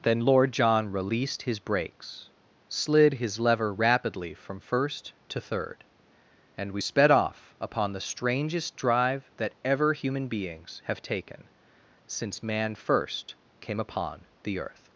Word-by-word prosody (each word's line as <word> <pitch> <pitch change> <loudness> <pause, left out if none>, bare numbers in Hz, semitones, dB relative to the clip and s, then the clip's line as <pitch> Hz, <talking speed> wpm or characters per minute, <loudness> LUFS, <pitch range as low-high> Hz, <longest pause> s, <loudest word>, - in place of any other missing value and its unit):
Then 115 0 +3
Lord 130 +2 +6
John 110 -3 +3
released 105 +8 -2
his 120 -5 -2
brakes, 95 - -5 0.4
slid 150 -1 +5
his 115 -4 -4
lever 115 -3 +3
rapidly 115 -6 +2
from 95 +4 -12
first 135 +7 -2 0.2
to - - -5
third, - - -6 0.7
and 100 0 -5
we 100 +1 -4
sped 140 +8 +5
off 145 - +3
upon 105 -3 -2
the 95 - -7
strangest 150 - -2
drive 125 +2 +1
that 110 -2 -3
ever 150 +3 +3
human 135 -2 -3
beings 90 -7 -7
have - - -4
taken - - -7 0.6
since 100 - -6
man 110 0 -1
first - - -1 0.3
came - - -5
upon - - -6 0.2
the 100 -3 -4
earth. - - -10
115 Hz, 140 wpm, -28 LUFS, 105-135 Hz, 0.7 s, Lord